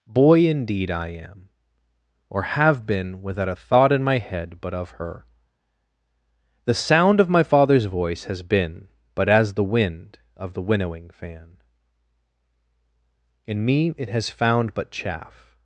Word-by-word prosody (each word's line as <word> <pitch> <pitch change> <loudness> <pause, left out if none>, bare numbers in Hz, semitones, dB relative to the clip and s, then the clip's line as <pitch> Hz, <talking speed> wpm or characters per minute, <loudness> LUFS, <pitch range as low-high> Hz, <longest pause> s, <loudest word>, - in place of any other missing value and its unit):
Boy 155 +9 +6
indeed 110 - -3
I 85 -1 -5
am 90 +3 -17 0.8
or - - -4
have 150 -5 +2
been 95 -3 -5
without 95 0 -5
a 90 - -5
thought 125 +8 +4
in 140 -1 +2
my 135 -1 +1
head 85 -6 -9
but 90 -1 -9
of 90 -1 -8
her. 85 -5 -12 1.4
The 120 - +2
sound 175 - +4
of 200 -3 +5
my 175 -2 +5
father's 140 -5 +4
voice 90 -3 -5
has 95 -3 -8
been 90 0 -2 0.3
but 95 - -1
as 105 0 +4
the 105 - -1
wind 100 -3 -3 0.2
of 95 -1 -11
the 95 - -7
winnowing 90 -5 -3
fan. 85 0 -18 1.9
In 105 0 -5
me 150 +6 +1
it 135 -4 -7
has 115 -3 -3
found 115 -2 0
but - - -7
chaff. 65 - -10
100 Hz, 150 wpm, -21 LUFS, 90-130 Hz, 1.9 s, Boy